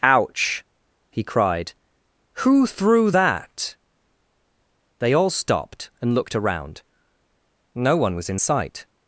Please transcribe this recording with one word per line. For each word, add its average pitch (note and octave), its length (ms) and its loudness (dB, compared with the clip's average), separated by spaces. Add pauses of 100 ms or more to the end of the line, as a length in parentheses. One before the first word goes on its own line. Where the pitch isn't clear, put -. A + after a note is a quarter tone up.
"Ouch!" - 600 0 (440)
he A2 140 -6
cried. F2+ 500 0 (600)
"Who C4+ 320 4
threw A3 460 2
that?" F3+ 680 -2 (1200)
They A#2+ 160 2
all F3+ 160 2
stopped - 600 -4 (100)
and A#2+ 140 0
looked A#2+ 200 -2
around. F2+ 480 -4 (920)
No B2+ 220 0
one G#2 200 0
was F2 140 -6
in F#2+ 100 -4
sight. A#2 480 -4 (220)